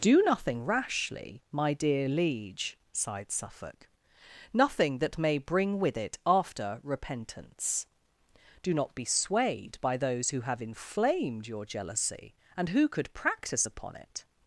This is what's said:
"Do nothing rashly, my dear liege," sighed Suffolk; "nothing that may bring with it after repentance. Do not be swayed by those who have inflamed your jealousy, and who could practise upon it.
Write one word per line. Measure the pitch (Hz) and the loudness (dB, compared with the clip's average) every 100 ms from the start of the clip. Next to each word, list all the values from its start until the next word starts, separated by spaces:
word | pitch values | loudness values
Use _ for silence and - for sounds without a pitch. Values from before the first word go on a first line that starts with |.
"Do | 208 302 | 8 8
nothing | 415 240 - 120 | 8 2 0 -2
rashly, | 127 240 254 - - - - 117 _ | 0 -2 -2 -4 -4 -6 -10 -16 _
my | 147 147 | 0 0
dear | 147 151 139 135 | 2 2 4 2
liege," | 147 170 120 101 98 - - _ | 2 2 0 -6 -6 -8 -8 _
sighed | - - 101 104 | -6 -4 -4 -6
Suffolk; | - 101 - 76 - - _ _ _ - - - | -6 -8 -12 -14 -14 -20 _ _ _ -20 -20 -2
"nothing | 226 277 - 156 127 | 2 4 4 2 2
that | 151 - | -2 2
may | 160 147 | 2 2
bring | - 180 196 202 | 2 0 2 2
with | 180 113 | 0 0
it | 101 - | -6 -2
after | 170 190 175 - 101 113 | 4 4 2 -6 -6 -6
repentance. | 143 139 - 127 110 - 76 - - - - _ _ _ _ _ - - | -6 -6 -4 -8 -8 -12 -18 -8 -4 -4 -6 _ _ _ _ _ -20 -6
Do | 185 | 0
not | 156 135 | 0 0
be | - | -6
swayed | 117 - - 208 247 113 104 - | -2 0 2 2 2 -2 -10 -4
by | 127 127 | -2 0
those | 135 123 117 | 0 0 -2
who | 135 | -2
have | 120 120 | -2 -4
inflamed | 113 110 - - 240 359 185 110 110 | -6 -10 -6 0 2 2 -2 -4 -6
your | 107 | -8
jealousy, | 107 107 90 107 - - 110 _ _ | -6 -6 -4 -2 -4 -6 -14 _ _
and | - 175 | -4 0
who | 220 302 | 2 2
could | - 135 | 0 -6
practise | - 311 440 - 120 113 | -2 -2 -2 -4 -2 -2
upon | - - - | -6 -14 -14
it. | - - _ _ | -16 -16 _ _